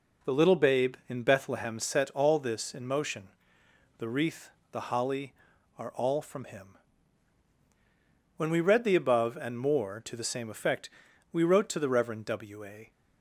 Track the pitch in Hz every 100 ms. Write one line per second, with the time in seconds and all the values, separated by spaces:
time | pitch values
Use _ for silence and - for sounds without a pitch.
0 | _ _ - 135 170 180 139 131 127 -
1 | - 123 120 135 - 110 113 113 - 151
2 | 135 143 143 156 127 110 - 139 123 139
3 | 147 - 95 _ _ _ _ _ _ _
4 | 113 127 160 - - _ _ 113 - 123
5 | 131 135 139 _ _ _ _ - 113 -
6 | 123 147 - 143 123 101 95 _ _ _
7 | _ _ _ _ _ _ _ _ _ _
8 | _ _ _ - 160 170 170 226 226 175
9 | 135 120 117 117 123 120 135 147 98 104
10 | - 117 113 127 113 104 165 131 - -
11 | _ _ _ 170 170 190 214 170 143 123
12 | 117 110 107 110 107 104 101 107 110 _
13 | _ _